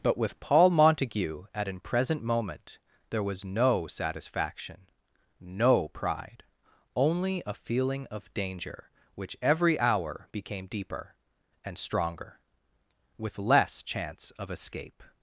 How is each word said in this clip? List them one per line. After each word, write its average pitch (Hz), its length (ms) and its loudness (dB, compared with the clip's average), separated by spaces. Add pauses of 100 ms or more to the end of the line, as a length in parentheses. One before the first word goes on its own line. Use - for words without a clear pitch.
But 117 140 2
with 110 220 -2
Paul 170 320 6
Montague 123 800 2
at 104 140 -2
an 95 120 -6
present 127 440 0
moment 113 560 -4 (320)
there 107 120 0
was 98 220 -4
no 101 420 2
satisfaction, 82 1000 -6 (520)
no 95 500 2
pride, - 540 -6 (520)
only 175 500 0
a 104 80 -6
feeling 131 540 -2
of - 260 -12
danger 95 560 -6 (260)
which 95 260 -8
every 160 380 2
hour 95 520 0
became 98 360 -6
deeper, - 480 -6 (500)
and 95 120 -6
stronger, 85 600 -2 (760)
with 107 220 -4
less 110 440 4
chance - 560 -6
of 95 120 -6
escape. - 520 -4 (200)